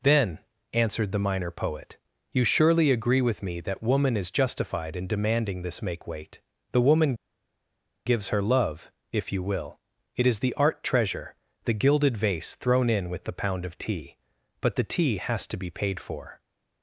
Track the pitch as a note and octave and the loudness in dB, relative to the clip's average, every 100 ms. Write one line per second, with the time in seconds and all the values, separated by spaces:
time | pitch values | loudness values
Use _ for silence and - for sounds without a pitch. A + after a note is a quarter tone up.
0 | C#3 D3 G#2+ D#2+ _ _ _ A#2+ A2+ - | 4 4 2 -4 _ _ _ 0 0 0
1 | G#2 G2+ G2+ F#2+ F2 - F2+ D2 - - | -2 0 0 -2 -4 -4 -4 -6 -12 -20
2 | _ _ _ C3 A#2 - D#3+ E3 D#3 A#2+ | _ _ _ 0 0 4 4 4 4 2
3 | A#2+ C3 A#2+ A2 F#2+ F2 F2+ G2 A2+ C#3 | 2 2 2 -2 -4 -4 -6 -4 0 2
4 | C#3 A2+ F2+ - C3 - - F2 D#2+ F2 | 2 0 -2 0 0 0 -2 -4 -4 -6
5 | F#2 G2+ G#2+ A#2 G#2 F#2 F2 - G2+ E2+ | -2 0 0 0 -2 -4 -4 -4 -4 -6
6 | - D#2 D#2 - _ _ _ B2 B2 D#3+ | -8 -10 -10 -20 _ _ _ 2 4 4
7 | D3+ B2 _ _ _ _ _ _ _ _ | 2 -2 _ _ _ _ _ _ _ _
8 | - A#2 - G#2+ G2+ B2+ F#2 D2+ - _ | 0 0 2 0 2 2 0 -4 -16 _
9 | _ A2 - F#2+ F#2 F#2+ D2 - _ _ | _ -4 -2 -4 -2 -4 -6 -14 _ _
10 | _ - B2 A2 B2+ - D3 - - B2+ | _ 0 2 2 -2 2 0 0 -2 0
11 | A2 E2 D2+ - _ _ - A2 C3 D3 | 0 -4 -10 -18 _ _ -2 2 4 4
12 | C#3+ A2 G#2 E2+ - - B2 B2+ B2 A2 | 2 2 0 0 -4 -4 0 2 2 0
13 | F2+ F2 - - G2+ F#2 E2+ - - F2+ | -2 -4 -6 -4 -4 -2 -6 -6 -4 -4
14 | C#2 _ _ _ _ _ B2 - A2+ - | -6 _ _ _ _ _ -2 0 -2 0
15 | D#3 G2+ - A#2 - F#2+ F2+ - G2+ F#2 | 0 0 -2 -2 -2 -4 -6 -2 -4 -4
16 | - D2+ - - _ _ _ _ | -6 -8 -8 -18 _ _ _ _